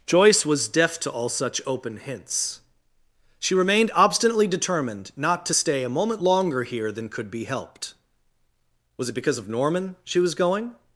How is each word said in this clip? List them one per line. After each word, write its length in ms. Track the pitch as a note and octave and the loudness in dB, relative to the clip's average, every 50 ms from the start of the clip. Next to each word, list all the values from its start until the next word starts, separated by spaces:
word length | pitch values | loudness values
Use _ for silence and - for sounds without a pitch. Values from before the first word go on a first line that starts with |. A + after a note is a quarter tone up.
| _ | _
Joyce 400 | - - F3 G3 G#3+ G#3 - - | 4 4 8 8 8 6 6 2
was 220 | D3+ D3+ C#3 A#2+ | 0 0 0 -2
deaf 320 | G#2+ - D#3+ E3 E3 - - | 0 2 2 2 2 0 -6
to 80 | - C#3+ | -8 -6
all 200 | C3 A#2+ A#2+ A#2+ | -4 -4 -4 -4
such 320 | - - C3+ A#2+ - - - | -2 -2 -4 -4 -4 -6 -6
open 320 | - C3 G#2+ - A#2+ A2 | -4 -6 -6 -6 -10 -10
hints. 600 | G#2 - C#3 B2+ G2+ - - - - - - - - _ _ _ _ _ _ _ _ _ _ _ _ _ _ _ _ | -10 -12 -12 -12 -12 -10 -6 -4 -4 -4 -4 -8 -12 _ _ _ _ _ _ _ _ _ _ _ _ _ _ _ _
She 160 | - - F#3+ | -2 0 2
remained 360 | F#3 F3+ F#3+ G3+ G#3+ A3+ G#3+ - | 2 4 4 4 4 2 2 4
obstinately 520 | E3 F#3+ G3+ - - A#3 A3+ A3+ G#3+ G#3+ | 4 4 4 4 2 2 2 4 4 2
determined 640 | F#3+ F3 F3 - - F3+ D#3+ C3+ A#2+ G#2 G2+ F#2+ - _ | 2 2 -2 -2 -2 -2 -2 -2 -4 -6 -10 -14 -16 _
not 300 | C#3 C#3+ E3 F3 E3+ - | -4 0 0 0 -2 -2
to 60 | - | -2
stay 320 | E3 - - E3 C#3+ C3+ B2+ | -2 0 0 0 0 0 -2
a 60 | A#2+ | -2
moment 340 | B2 D3+ G#3 A3+ A3+ G#3 | -2 -2 -2 -2 -2 0
longer 420 | F3 F3+ F#3 F#3 F#3+ F3 C3+ B2+ A#2+ | 2 4 4 4 2 0 0 -2 -4
here 280 | - B2 A#2 G#2+ G#2+ | -4 -4 -4 -4 -4
than 180 | G#2 A2+ A2+ A2 | -4 -6 -10 -8
could 200 | - - A2 G2+ | -8 -10 -8 -8
be 140 | G#2+ A2+ A2 | -8 -8 -6
helped. 500 | - C3+ A#2 E2 - _ - - - - _ _ _ _ _ _ _ _ _ _ _ _ _ _ _ _ _ _ _ _ | -6 -6 -6 -8 -12 _ -14 -14 -14 -14 _ _ _ _ _ _ _ _ _ _ _ _ _ _ _ _ _ _ _ _
Was 120 | - B2+ B2 | -8 -8 -6
it 40 | A2+ | -6
because 240 | B2+ - D#3 C3+ | -2 -2 -2 -2
of 100 | A#2 G2 | -2 -4
Norman 480 | G2+ A2 A#2+ C3+ D3+ E3+ F3+ F#3+ F#3+ F#3 _ _ | -4 -2 0 0 0 0 -2 -4 -6 -10 _ _
she 160 | - - F3+ | -2 0 0
was 140 | F3+ F3 D3+ | 0 0 0
going? 380 | - F#3 F3 F#3+ G#3 A3+ A#3+ A#3+ _ _ _ _ | 0 0 0 0 -2 -4 -8 -12 _ _ _ _